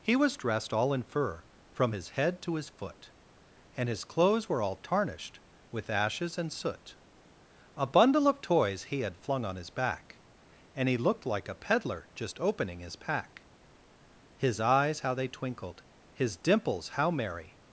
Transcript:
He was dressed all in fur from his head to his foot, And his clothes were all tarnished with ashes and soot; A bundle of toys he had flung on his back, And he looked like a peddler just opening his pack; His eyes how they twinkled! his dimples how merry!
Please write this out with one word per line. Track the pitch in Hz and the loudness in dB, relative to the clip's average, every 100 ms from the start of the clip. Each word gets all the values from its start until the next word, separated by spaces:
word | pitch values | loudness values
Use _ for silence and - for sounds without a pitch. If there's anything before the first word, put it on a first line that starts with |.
He | - | 2
was | 254 285 | 4 4
dressed | - 120 110 - | 2 0 0 0
all | 110 131 | 2 2
in | 135 | 0
fur | 117 147 123 82 - - - | -2 -2 -2 -4 -16 -20 -18
from | - 123 | 0 0
his | 104 85 | 0 -6
head | - 156 180 | 0 0 -2
to | - | -4
his | 160 143 | -4 -6
foot, | - 90 - - - - - - - - - | -10 -12 -12 -20 -20 -20 -20 -20 -20 -12 -4
And | 123 | -2
his | 107 | -2
clothes | - - 185 220 208 | -4 4 4 4 0
were | 143 | -2
all | 101 95 | -2 -4
tarnished | - 185 185 80 - - - - - | -2 0 0 -6 -14 -18 -20 -20 -8
with | 113 104 | -8 -2
ashes | 104 107 - 170 - | 0 0 0 -6 -4
and | 165 | -6
soot; | - 147 - - - - - - - - - - | -4 -6 -6 -16 -20 -20 -20 -20 -20 -20 -20 -20
A | - | -6
bundle | 139 170 247 302 285 | 4 6 6 6 2
of | 277 | 2
toys | - 170 104 95 | 2 2 2 -2
he | - 139 | -6 -4
had | 107 87 | -4 -6
flung | - 135 | -4 -2
on | 107 92 | -2 -6
his | 87 | -8
back, | - 127 78 - - - - - - - | -4 -2 -4 -10 -20 -20 -20 -20 -20 -14
And | 143 131 | -2 0
he | 123 | 2
looked | 139 - 131 | 2 0 -2
like | 101 98 | -4 -4
a | 95 | -12
peddler | - 233 131 87 - | 0 0 0 -8 -10
just | - 110 - | -8 -8 -2
opening | 185 214 101 87 | -2 -2 -6 -6
his | 87 | -12
pack; | - - 143 - - - - - - - - - - - - | -12 -4 -4 -6 -18 -20 -20 -20 -20 -20 -20 -20 -20 -20 -2
His | 135 107 | -2 2
eyes | 113 135 147 151 | 4 4 2 -2
how | 131 | -4
they | 127 131 | -4 -6
twinkled! | - 131 120 92 - - - - | -6 -8 -8 -10 -14 -20 -20 -20
his | - 123 92 | -2 -2 0
dimples | 156 220 147 95 - | 4 4 2 -4 -4
how | - 160 | 0 0
merry! | 160 107 85 82 - - | 0 -2 -6 -12 -20 -20